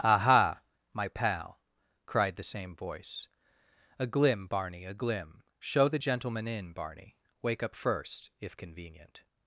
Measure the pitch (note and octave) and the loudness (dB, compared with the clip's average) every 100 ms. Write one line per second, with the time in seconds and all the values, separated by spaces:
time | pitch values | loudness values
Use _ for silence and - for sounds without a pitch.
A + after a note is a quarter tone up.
0 | A2+ G#2 A#2 B2+ F2+ E2 _ _ _ G#2+ | 6 4 8 8 6 0 _ _ _ -6
1 | G2+ - A2+ F2+ F2+ - _ _ _ _ | -6 -2 -2 -2 -8 -16 _ _ _ _
2 | - A#2 G2 F#2 - G#2 F#2 E2+ F#2 D2 | -2 2 2 0 -8 -8 -10 -8 -8 -8
3 | - - - _ _ _ _ _ _ - | -10 -12 -14 _ _ _ _ _ _ -6
4 | B2+ C#3+ C#3+ G#2+ F#2+ G2+ F#2 F2 F#2 G2+ | -2 4 4 2 -2 -4 -4 -8 -12 -4
5 | A#2+ G#2 D#2 - _ _ - C#3+ C#3 D3 | -2 -2 -4 -16 _ _ -2 4 4 4
6 | C#3+ B2 B2+ A2+ A2 A2+ F2 E2+ D#2 D#2 | -2 -2 -2 -4 -4 -6 -8 -8 -10 -10
7 | F#2+ _ _ _ A#2+ A#2 A2+ - B2+ F#2 | -20 _ _ _ -4 -2 -4 -4 -2 -2
8 | - - - _ G2 - F2 E2 E2+ D#2+ | -4 -10 -10 _ -14 -12 -14 -12 -14 -16
9 | F2 - _ _ | -20 -20 _ _